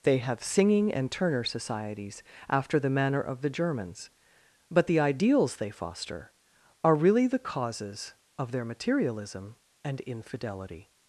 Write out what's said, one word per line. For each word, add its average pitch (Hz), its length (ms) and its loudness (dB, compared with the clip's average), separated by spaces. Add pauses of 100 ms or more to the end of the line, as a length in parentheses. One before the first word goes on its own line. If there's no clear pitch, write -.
They 139 160 4
have 123 240 -4
singing 208 500 4
and 131 180 -2
Turner 151 320 0
societies 107 800 -6 (260)
after 139 300 2
the 135 100 2
manner 139 320 2
of 127 200 -6
the 147 80 0
Germans, 131 600 -4 (600)
but 170 180 4
the 160 140 4
ideals 151 560 4
they 104 140 -6
foster - 640 -10 (520)
are 160 100 6
really 202 320 4
the 254 120 0
causes 110 760 -6 (240)
of 123 140 -4
their 123 120 -2
materialism 113 920 -2 (280)
and 135 180 -4
infidelity. 101 880 -10 (180)